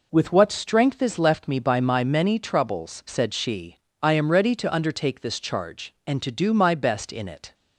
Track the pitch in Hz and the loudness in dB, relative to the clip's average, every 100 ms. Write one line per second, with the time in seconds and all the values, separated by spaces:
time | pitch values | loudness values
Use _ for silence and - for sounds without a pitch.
0 | _ 160 151 180 208 - - 220 262 - | _ 2 4 6 6 2 0 4 4 2
1 | 247 - 160 156 - 131 127 123 127 127 | -2 2 2 2 -2 -2 0 2 2 2
2 | 123 151 185 220 - 165 120 92 82 - | 2 2 2 -2 0 0 0 -4 -8 -16
3 | - - 113 - - 101 85 _ _ _ | -8 -2 -2 -2 -6 -6 -10 _ _ _
4 | 151 156 151 175 214 247 185 160 156 - | 0 2 4 2 2 -2 -2 -2 -2 -2
5 | 143 - 120 - - 107 85 - - _ | -4 -4 -8 -8 -6 -6 -6 -14 -18 _
6 | - 139 135 113 196 220 180 165 131 104 | -6 -4 -4 -2 0 4 2 2 -2 -2
7 | - 113 95 76 - _ _ | -8 -10 -10 -12 -20 _ _